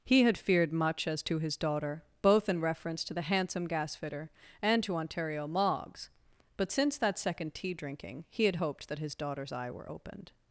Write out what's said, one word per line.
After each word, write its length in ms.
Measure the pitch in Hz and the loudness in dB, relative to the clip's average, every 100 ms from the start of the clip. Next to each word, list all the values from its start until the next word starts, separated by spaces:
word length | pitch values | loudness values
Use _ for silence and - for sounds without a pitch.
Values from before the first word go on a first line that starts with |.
He 200 | - 262 | 6 6
had 140 | 240 190 | 6 4
feared 360 | - 175 165 | 2 4 4
much 340 | 160 160 160 - | 2 0 0 -2
as 140 | 156 | -2
to 160 | - 160 | -2 -2
his 180 | 156 - | -2 -2
daughter, 460 | 156 151 147 151 - _ | 0 0 -2 -6 -12 _
both 280 | 196 214 208 | 6 6 4
in 120 | 175 | 0
reference 420 | 160 160 165 165 | 0 -2 -6 -6
to 80 | - | -4
the 80 | 160 | -4
handsome 460 | 156 190 185 180 175 | 0 0 0 -4 -2
gasfitter 640 | 160 151 - 156 147 156 - - - | -2 -2 -6 -8 -8 -10 -16 -20 -2
and 220 | 208 233 | 2 2
to 120 | 208 | 2
Ontario 520 | 165 156 - 160 151 147 | -2 -2 -4 -2 -2 -2
Moggs, 640 | 180 196 143 - - - _ _ _ _ - | 2 2 2 -4 -14 -18 _ _ _ _ -4
but 140 | 190 | -2
since 260 | - 285 - | 2 0 2
that 200 | 214 190 | 0 0
second 360 | 185 170 160 | -4 -4 -8
tea 200 | - 185 | -6 -6
drinking 520 | 170 143 139 - 127 - | -6 -8 -8 -10 -12 -10
he 160 | - | 2
had 120 | 214 | 2
hoped 340 | 175 160 139 - | 2 -2 -4 -8
that 100 | 151 | -6
his 160 | 151 | -6
daughter's 380 | - 143 139 139 | -4 -6 -4 -6
eye 180 | 127 123 | -6 -6
were 200 | - - | -8 -10
opened. 440 | 156 - - 180 _ _ | -12 -12 -14 -16 _ _